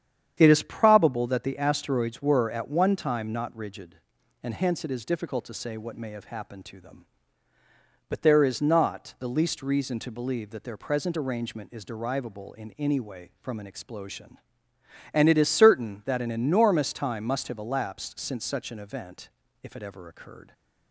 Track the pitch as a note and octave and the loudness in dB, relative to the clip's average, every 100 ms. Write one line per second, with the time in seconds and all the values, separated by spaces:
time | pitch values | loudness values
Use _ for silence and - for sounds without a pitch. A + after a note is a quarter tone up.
0 | _ _ _ _ D#3+ D3+ - - A3 G#3+ | _ _ _ _ 8 8 2 4 8 8
1 | D#3+ B2 B2 B2+ C#3 C3+ C#3+ D3 - B2+ | 6 2 -2 -2 -2 -2 -2 -2 -2 -2
2 | A#2 - C#3+ C#3 A2+ A#2 A#2 D3+ F#3+ G3 | -2 -2 2 2 2 -4 -4 0 2 2
3 | D3 A#2+ G#2+ A#2 A#2+ A2+ G#2+ G#2 F2 - | -2 -4 -4 -4 -6 -8 -12 -10 -16 -18
4 | _ _ _ _ B2 A2 F3+ E3+ D3 B2+ | _ _ _ _ -10 -2 -2 -2 -4 -6
5 | - E3+ D3 B2+ - A2 A#2+ A2 A2+ A2+ | -4 -4 -2 -6 -6 -10 -8 -8 -10 -10
6 | A2+ G#2 - A#2 G#2 G2 - F#2+ F2+ F2 | -10 -12 -10 -12 -10 -14 -16 -18 -20 -20
7 | _ _ _ _ _ _ _ _ _ _ | _ _ _ _ _ _ _ _ _ _
8 | _ - D#3 D3+ C#3 A#2+ D3 E3 B2 F#2+ | _ 2 6 6 4 2 2 4 2 -2
9 | - - B2+ C3 E3 - C#3 C#3 C3 A#2 | -16 -10 -4 0 -2 -2 -2 -2 -2 -6
10 | B2+ A2+ B2+ B2 G#2 A2 - G#2+ - D3 | -6 -6 -4 -4 -6 -10 -10 -12 -2 -2
11 | F3+ E3 C3 A#2+ A#2 A2+ G2+ A#2 G2+ A2 | -2 -4 -4 -4 -6 -8 -14 -14 -12 -8
12 | A#2 C3+ A#2+ G2+ G2 F#2+ G#2+ - D3 C#3+ | -4 -4 -6 -12 -14 -14 -16 -4 0 0
13 | G#2+ F#2+ F2+ _ - A2 G2+ - - A2 | -2 -14 -16 _ -8 -8 -10 -14 -12 -10
14 | G2 - F2+ - _ _ _ _ _ - | -10 -12 -16 -20 _ _ _ _ _ -20
15 | - D3+ D3+ D#3 D3+ - A3 D3+ A2+ G2+ | -4 4 6 6 4 8 8 8 -2 -6
16 | A#2+ B2 A#2 A2+ B2+ F#3 A3+ E3 C3+ - | -4 -2 -2 0 2 4 4 4 -2 -4
17 | C3+ A2 A2+ C3+ - A2+ G#2+ C3+ G#2 - | -4 -4 -4 -4 -4 -8 -4 -4 -4 -8
18 | - - - B2 - C3 - A2 G2+ C3 | -14 -12 -8 -8 -6 -6 -8 -12 -10 -10
19 | F2+ F2+ - _ _ _ - A#2 G2+ G2 | -12 -16 -20 _ _ _ -16 -12 -12 -12
20 | F2 - - F2 - _ _ _ _ | -18 -16 -18 -18 -20 _ _ _ _